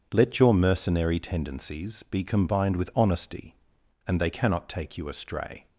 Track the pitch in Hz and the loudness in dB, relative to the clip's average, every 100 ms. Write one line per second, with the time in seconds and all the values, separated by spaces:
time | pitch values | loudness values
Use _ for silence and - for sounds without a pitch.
0 | _ 101 127 - 127 98 92 95 - 85 | _ 2 2 6 6 6 4 2 0 0
1 | 82 85 - 85 69 65 - 78 98 - | 0 -2 -2 -4 -4 -8 -10 -10 -10 -12
2 | - 95 92 107 87 98 98 90 90 - | -6 -6 0 0 2 2 0 0 -2 2
3 | 107 85 - - - _ _ _ _ _ | 2 2 -4 -12 -14 _ _ _ _ _
4 | - 87 85 - 120 85 - - 76 - | -4 0 0 0 0 0 -4 -10 -8 -8
5 | 73 - - - - - _ | -8 -8 -8 -8 -8 -14 _